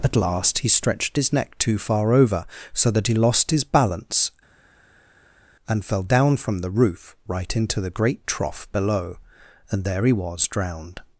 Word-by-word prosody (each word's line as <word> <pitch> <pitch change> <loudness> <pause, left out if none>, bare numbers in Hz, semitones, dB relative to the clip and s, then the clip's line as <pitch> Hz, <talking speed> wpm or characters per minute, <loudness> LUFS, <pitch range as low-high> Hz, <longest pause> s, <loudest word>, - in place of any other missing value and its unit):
At 135 -3 +1
last 90 -4 +2
he - - -2
stretched - - +2
his 140 0 +1
neck 140 -2 -2
too 110 -2 +1
far 110 +2 0
over, 130 -7 +4 0.3
so 120 - +4
that 110 0 0
he 115 - +1
lost 115 +6 +3
his 155 -4 +2
balance, - - +1 1.4
and 105 -3 -2
fell 95 0 -3
down 135 +8 +3
from 110 -5 -5
the 90 0 -6
roof, 110 -4 0
right 90 +2 -5
into 110 -2 -1
the 95 -1 -6
great - - -2
trough - - -4
below, 100 -3 -2 0.5
and 100 -3 -3
there 95 +3 -2
he 130 - +5
was 85 -5 0
drowned. 90 -3 -7
105 Hz, 170 wpm, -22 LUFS, 90-120 Hz, 1.4 s, he